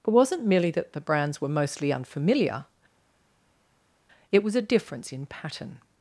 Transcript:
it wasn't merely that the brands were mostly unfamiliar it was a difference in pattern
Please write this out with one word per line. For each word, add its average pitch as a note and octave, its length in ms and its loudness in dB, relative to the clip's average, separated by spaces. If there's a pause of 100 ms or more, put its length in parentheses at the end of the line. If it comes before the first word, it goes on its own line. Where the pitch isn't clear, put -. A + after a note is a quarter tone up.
it - 20 0
wasn't B3+ 360 2
merely F3+ 260 4
that - 220 -4
the D3+ 80 -8
brands D3 400 -2
were C#3 80 -4
mostly D3 440 -2
unfamiliar C#3 720 -2 (1700)
it G3+ 120 6
was G#3+ 120 -4
a B3 60 2
difference - 500 -2
in C3 160 -10
pattern - 560 -14 (180)